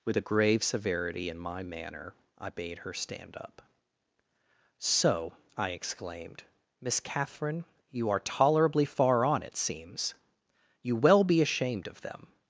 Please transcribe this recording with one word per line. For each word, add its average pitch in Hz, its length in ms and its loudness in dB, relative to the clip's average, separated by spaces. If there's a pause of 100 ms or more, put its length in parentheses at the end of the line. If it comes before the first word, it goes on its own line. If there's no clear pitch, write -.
With 110 140 0
a 104 40 2
grave 107 420 4
severity 90 640 -2
in 82 80 -8
my 87 240 -8
manner 82 520 -10 (260)
I 98 100 -8
bade 85 320 -8
her 92 160 -10
stand 92 400 -10
up. - 280 -14 (1160)
"So," 87 540 0 (240)
I 98 140 -4
exclaimed, 85 760 -12 (380)
"Miss 123 180 -4
Catherine, 151 640 -4 (260)
you 117 200 -2
are 98 100 2
tolerably 151 640 4
far 127 400 4
on, 139 180 2
it - 140 -12
seems: - 580 -8 (680)
you 123 140 0
well 175 280 8
be 175 160 4
ashamed 127 480 -2
of - 140 -16
them! - 260 -12 (220)